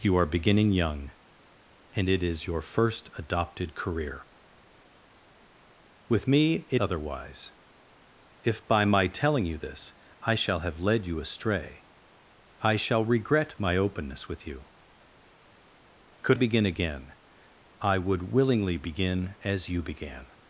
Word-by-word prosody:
You 95 -4 +4
are 90 - +5
beginning 100 +6 +4
young, 75 -7 -1 0.8
and 95 -1 0
it 95 -1 +3
is 85 -1 -2
your 85 -3 -3
first 115 +7 -1
adopted 85 -1 -4
career. 80 -7 -5 1.8
With 115 0 +1
me 155 +4 +4
it 125 - +3
otherwise. 85 -7 -5 0.9
If 115 -1 -2
by 110 -2 +5
my 100 -2 +5
telling 140 +5 +1
you 80 -2 -4
this - - -10 0.3
I 115 - +3
shall 105 -5 +1
have 85 -1 -6
led 105 0 +2
you 80 -2 -4
astray, - - -3 0.8
I 110 0 +4
shall 110 +1 +2
regret 145 +7 +2
my 90 -3 +1
openness 95 -8 -2
with - - -10
you. - - -12 1.6
Could 130 -1 +4
begin 120 -4 +4
again, 80 -8 -2 0.7
I 95 -1 +3
would 90 0 -2
willingly 115 -9 +3
begin 90 +3 -3
as 100 -3 -2
you 90 -1 -2
began." 75 -4 -11
95 Hz, 130 wpm, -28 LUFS, 85-110 Hz, 1.8 s, are